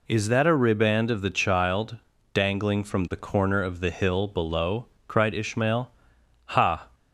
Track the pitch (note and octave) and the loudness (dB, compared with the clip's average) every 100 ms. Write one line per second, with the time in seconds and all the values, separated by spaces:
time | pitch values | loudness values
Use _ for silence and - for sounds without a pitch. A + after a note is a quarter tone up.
0 | - A2+ G#2 B2 D#3+ D#3 A#2+ G#2+ A2 G#2+ | 0 -2 2 2 4 4 4 4 2 2
1 | A2+ A2 G2 - - F#2 F2+ F#2+ A2 A#2 | 0 -2 -2 -2 0 0 0 -2 -4 -12
2 | _ _ _ G2+ G2 G2 G#2 G2+ G2 G2+ | _ _ _ 0 0 0 0 -2 -2 -2
3 | F2 - - G#2 G2 G2+ F#2 F2 F2+ - | -2 -6 -2 0 2 0 -2 -2 -4 0
4 | F#2+ F2+ G2+ F#2+ E2 E2 E2+ A2 - _ | -2 0 -2 -4 -2 -2 -2 -4 -8 _
5 | - A2+ A2 F2+ G#2+ - A2 A#2 B2+ _ | -2 2 2 0 -6 -2 -2 -2 -4 _
6 | _ _ _ _ - - G2+ D#2+ - _ | _ _ _ _ -2 0 2 0 -8 _
7 | _ | _